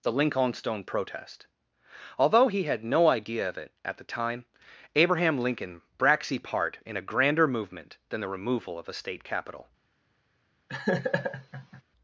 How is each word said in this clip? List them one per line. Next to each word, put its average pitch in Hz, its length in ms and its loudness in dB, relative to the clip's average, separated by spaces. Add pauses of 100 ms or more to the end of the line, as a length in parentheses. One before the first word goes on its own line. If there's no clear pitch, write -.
THE 120 80 0
LINCOLN 127 420 2
STONE 107 320 -4
PROTEST - 600 -6 (720)
Although 202 300 6
he 190 160 0
had 127 200 -2
no 147 240 4
idea 113 400 0
of 90 100 -6
it 76 140 -12 (140)
at - 140 -6
the - 40 -18
time, 120 420 -6 (500)
Abraham 165 420 4
Lincoln 107 440 -2 (180)
braxy 135 400 2
part 87 480 -2
in 107 100 -8
a 95 60 -6
grander 139 440 2
movement 98 500 -6 (120)
than 110 120 -4
the 101 60 -4
removal 95 520 -4
of 82 100 -12
a 92 40 -12
State 92 300 -10
capital. - 440 -6 (2250)